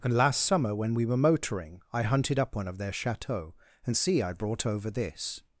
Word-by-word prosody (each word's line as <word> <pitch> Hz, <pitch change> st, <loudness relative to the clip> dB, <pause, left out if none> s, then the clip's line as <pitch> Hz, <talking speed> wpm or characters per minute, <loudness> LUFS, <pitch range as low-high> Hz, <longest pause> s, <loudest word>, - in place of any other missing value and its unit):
And 125 Hz, -, +1 dB
last 135 Hz, +4 st, +5 dB
summer, 145 Hz, -, +4 dB
when 110 Hz, +2 st, -2 dB
we 115 Hz, 0 st, +1 dB
were 125 Hz, +2 st, 0 dB
motoring, 105 Hz, -, +1 dB
I 120 Hz, -, 0 dB
hunted 135 Hz, +4 st, +1 dB
up 135 Hz, -, -1 dB
one 100 Hz, -3 st, -5 dB
of 90 Hz, +2 st, -9 dB
their 100 Hz, -1 st, -5 dB
chateaux; 105 Hz, -, -5 dB, 0.3 s
and 120 Hz, -, -1 dB
see! 185 Hz, +10 st, +4 dB
I 90 Hz, -, -4 dB
brought 105 Hz, +3 st, -3 dB
over 105 Hz, -1 st, -3 dB
this." 105 Hz, -, -4 dB
115 Hz, 215 wpm, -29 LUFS, 100-130 Hz, 0.3 s, last